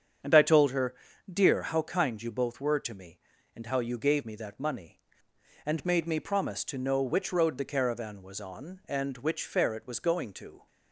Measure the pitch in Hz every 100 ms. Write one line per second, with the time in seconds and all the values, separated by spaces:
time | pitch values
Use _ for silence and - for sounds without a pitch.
0 | _ _ 143 151 151 156 143 135 127 -
1 | - - - 175 185 101 85 160 156 180
2 | 143 110 113 110 123 - 143 147 - 101
3 | 90 80 _ _ _ - 113 127 120 120
4 | 139 147 110 107 104 - 147 123 82 _
5 | _ _ _ _ _ - - 156 180 175
6 | 156 156 - 202 143 98 - 131 131 135
7 | 131 165 - 180 165 131 139 139 127 117
8 | 110 101 92 101 98 92 151 185 - 139
9 | 139 127 139 165 - 190 139 110 - 117
10 | 170 175 117 - 92 80 _ _ _